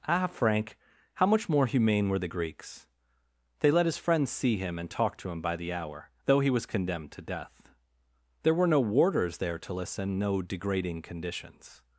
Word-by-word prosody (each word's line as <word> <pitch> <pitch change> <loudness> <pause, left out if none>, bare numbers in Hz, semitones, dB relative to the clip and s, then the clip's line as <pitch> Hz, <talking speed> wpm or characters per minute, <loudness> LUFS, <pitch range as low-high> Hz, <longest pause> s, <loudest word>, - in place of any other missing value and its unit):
"Ah, 180 +3 +3
Frank, 110 -9 0 0.4
how 185 - +4
much 215 +3 +3
more 145 -5 +4
humane 110 -5 +3
were 95 0 +1
the 90 - -3
Greeks. 85 -2 -7 0.7
They 145 - +6
let 170 +1 +5
his 165 - 0
friends 160 -6 +1
see 120 -5 +1
him 90 -3 -4
and 85 - -7
talk - - -1
to 95 - -8
him 85 -2 -6
by 85 0 -1
the 85 +1 -5
hour, 75 -6 -8
though 135 +1 +6
he 140 0 +3
was 120 -3 +1
condemned 90 -7 -4
to - - -13
death. - - -10 0.7
There 160 +1 +5
were 180 +1 +3
no 155 -3 +5
warders 110 - +2
there 85 -1 -3
to 90 - -8
listen, 95 +1 -4
no 100 -1 0
degrading 90 -2 -3
conditions." 85 -6 -10
100 Hz, 190 wpm, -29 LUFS, 85-140 Hz, 0.7 s, They